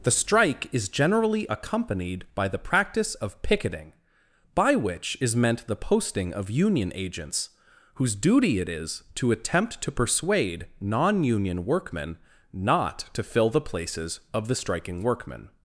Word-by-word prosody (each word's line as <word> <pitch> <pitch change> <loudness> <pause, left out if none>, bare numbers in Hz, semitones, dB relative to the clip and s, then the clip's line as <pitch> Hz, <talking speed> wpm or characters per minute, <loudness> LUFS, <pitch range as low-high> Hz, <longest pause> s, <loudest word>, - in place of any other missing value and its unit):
The - - +3
strike - - +4
is 110 -7 -1
generally 215 - +3
accompanied 90 - -4
by 100 -1 0
the 95 - -4
practice 215 +3 +1
of 105 -4 -8
picketing, 80 0 -1 0.6
by - - +5
which - - -2
is 120 -3 +2
meant 115 -1 +2
the 105 - -2
posting 100 - 0
of 100 -1 -6
union 150 - +2
agents 90 -5 -4 0.4
whose 125 -5 0
duty 185 - +4
it 90 - -4
is 80 -1 -6
to 125 - 0
attempt 165 - 0
to 155 - -3
persuade 120 - +1
non 115 - +2
union 100 - 0
workmen 80 0 -3 0.3
not - - 0
to - - -3
fill 115 -1 +2
the 155 - +3
places 85 - -6
of 110 +1 -3
the 130 - +1
striking 90 +1 -4
workmen. 120 0 -4
110 Hz, 150 wpm, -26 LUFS, -, 0.6 s, by